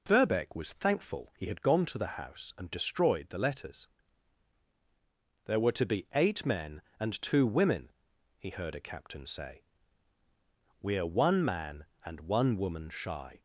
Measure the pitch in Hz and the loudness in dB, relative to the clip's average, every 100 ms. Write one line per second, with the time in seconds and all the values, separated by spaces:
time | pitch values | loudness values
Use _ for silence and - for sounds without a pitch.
0 | - 214 233 92 73 - - - 196 208 | 6 6 6 2 -2 -6 -8 0 0 0
1 | - 67 - _ 98 95 127 165 170 107 | -2 -8 -8 _ -6 0 4 4 2 -2
2 | 92 - 65 - - - 90 - - - | -4 -4 -10 -12 -14 -10 -8 -4 -4 2
3 | 170 87 73 90 127 135 - - - _ | 4 4 -2 -2 -2 -2 -10 -14 -18 _
4 | _ _ _ _ _ _ _ _ _ _ | _ _ _ _ _ _ _ _ _ _
5 | _ _ _ _ - 110 117 - 107 104 | _ _ _ _ -2 2 2 2 0 0
6 | - 139 185 208 143 95 76 76 _ _ | 0 2 2 2 -2 -2 -2 -10 _ _
7 | 110 - - 143 123 117 190 90 60 _ | -4 -2 2 4 4 4 2 0 -4 _
8 | _ _ _ _ 95 - 85 73 - 73 | _ _ _ _ -10 -6 -6 -8 -10 -14
9 | - 71 67 - 69 - _ _ _ _ | -12 -12 -8 -8 -10 -14 _ _ _ _
10 | _ _ _ _ _ _ _ _ 101 98 | _ _ _ _ _ _ _ _ -2 0
11 | 85 90 151 190 151 87 76 73 - _ | 2 4 4 4 2 -2 -6 -10 -16 _
12 | - 80 78 107 131 101 95 82 80 - | -10 -10 0 2 4 2 0 -4 -8 -8
13 | 98 76 65 - | -6 -6 -8 -16